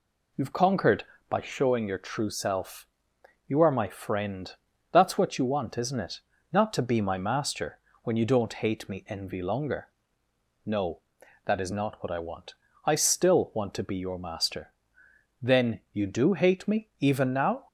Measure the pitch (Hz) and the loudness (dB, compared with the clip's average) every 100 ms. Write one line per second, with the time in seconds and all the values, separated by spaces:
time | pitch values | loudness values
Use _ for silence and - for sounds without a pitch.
0 | _ _ _ - 135 - 185 190 139 101 | _ _ _ -6 -6 2 4 4 4 2
1 | - - _ 104 - - 135 120 104 95 | 0 -20 _ -6 -6 0 2 2 0 -6
2 | - - 104 - 104 95 90 - - _ | -6 -4 -4 -2 -2 -2 -4 -14 -20 _
3 | _ _ - _ _ 139 165 131 104 - | _ _ -20 _ _ 4 4 4 -2 -6
4 | - 104 104 95 90 - _ _ _ 165 | -4 -2 -2 -6 -10 -14 _ _ _ 4
5 | 185 - 180 - 127 143 104 - 120 131 | 4 2 0 0 0 0 -4 -4 -4 -4
6 | 87 - _ _ _ 185 214 - 123 117 | -6 -10 _ _ _ 2 2 0 0 0
7 | 98 92 95 135 139 - 76 - _ _ | 2 -2 -2 -2 -4 -6 -8 -10 _ _
8 | - 113 113 127 113 - 113 110 - 98 | -4 0 2 2 2 -2 -2 -2 -6 -10
9 | - 98 95 92 90 113 147 90 - _ | -8 -10 -6 -6 -2 -2 -2 -6 -8 _
10 | _ _ _ _ _ _ 104 107 90 78 | _ _ _ _ _ _ -4 -2 -2 -6
11 | _ _ - _ - 98 92 101 104 - | _ _ -20 _ -4 -2 -2 -4 -4 -6
12 | 92 85 82 80 - - _ _ - 151 | -6 -6 -8 -12 -16 -20 _ _ -2 2
13 | - - 175 165 98 110 101 - 101 95 | 2 4 4 4 2 -4 -6 -6 -6 -4
14 | 92 90 90 82 - - 76 _ _ _ | -4 -8 -8 -4 -4 -6 -14 _ _ _
15 | - _ _ _ 120 127 120 104 _ 101 | -20 _ _ _ 2 4 4 -4 _ -4
16 | 101 110 147 175 185 185 - 220 - _ | -2 2 2 4 2 2 0 -2 -4 _
17 | 139 131 131 131 156 262 - | 0 2 0 0 0 -2 -8